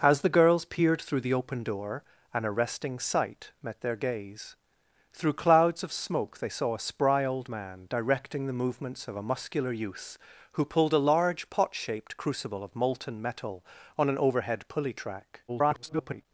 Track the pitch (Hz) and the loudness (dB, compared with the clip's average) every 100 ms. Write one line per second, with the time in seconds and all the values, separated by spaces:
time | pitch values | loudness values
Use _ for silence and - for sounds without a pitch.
0 | 143 147 185 170 165 170 - - 165 160 | 6 6 4 6 6 6 0 2 2 2
1 | - 139 123 127 127 127 113 98 104 123 | 0 -2 0 0 0 -6 -4 -4 -4 -8
2 | _ _ _ 117 110 104 117 - 139 127 | _ _ _ -2 0 0 0 -2 -6 -6
3 | - 170 107 - - _ 123 110 123 113 | -2 0 0 -6 -20 _ -10 -6 -4 -2
4 | 131 113 101 107 - - _ _ _ _ | -2 -4 -8 -14 -18 -20 _ _ _ _
5 | _ - 160 143 170 160 170 165 175 - | _ -2 -2 2 6 8 6 0 -8 -8
6 | - 160 104 - 113 - 131 113 - - | -4 -4 -4 -6 -8 -2 -2 -2 -8 0
7 | 135 139 135 131 123 110 95 92 92 123 | 2 4 0 -4 -6 -10 -10 -14 -4 -2
8 | 117 135 - 147 135 123 127 123 135 123 | 2 0 0 -6 -4 -2 -2 -4 -10 -8
9 | - 101 107 131 - 156 127 113 107 92 | -8 -6 -4 -4 -2 -4 -2 -4 -6 -8
10 | - - - - - - 147 165 156 151 | -14 -16 -20 -20 -8 -4 0 4 4 4
11 | 143 160 175 175 - - - - - 110 | 6 4 2 -2 -4 0 2 0 -6 -6
12 | - - 151 131 113 98 98 117 127 127 | -8 -6 -4 -4 -6 -8 -8 -2 0 0
13 | - 110 117 - 113 92 _ - - - | -8 -6 -6 -6 -8 -10 _ -20 -10 0
14 | 139 139 135 123 107 110 - 156 139 - | 0 4 2 2 -2 -6 -4 -6 -6 -6
15 | 113 98 _ - - 120 147 143 - 156 | -10 -10 _ -20 -10 0 0 0 -4 -6
16 | - - _ | -6 -12 _